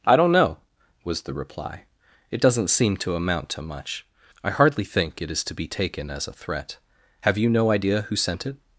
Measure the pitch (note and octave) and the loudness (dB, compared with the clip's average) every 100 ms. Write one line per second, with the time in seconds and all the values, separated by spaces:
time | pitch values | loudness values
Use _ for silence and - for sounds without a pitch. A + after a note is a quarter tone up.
0 | - C3+ F3 F3+ A#2+ D#2 _ _ _ _ | 6 6 6 4 2 -2 _ _ _ _
1 | F2 E2 - C#2 C2+ - D2+ - _ _ | -6 -6 -6 -8 -8 -10 -10 -12 _ _
2 | _ _ _ - C3 A#2 F#2 - A2 F#2+ | _ _ _ 2 2 4 0 2 2 0
3 | - E2+ F2 E2+ C#2 - D#2 C#2+ - - | -2 -2 0 -2 -4 -10 -8 -10 -10 -12
4 | _ _ _ _ - - D3 C#3 G2+ - | _ _ _ _ -6 4 4 4 -2 0
5 | E2 - D#2+ D#2+ - D#2 E2 - F#2 - | 0 -4 -6 -6 -6 -6 -8 -4 -4 -4
6 | D2 C#2+ - - - D2+ - - _ _ | -8 -8 -8 -10 -8 -8 -8 -18 _ _
7 | _ _ G#2+ G2+ A#2 A2+ A2+ G#2 G2 G#2 | _ _ 0 2 2 4 4 2 2 0
8 | G#2 G#2 - F2 C3+ C#3 _ | -2 -4 -2 -4 -8 -12 _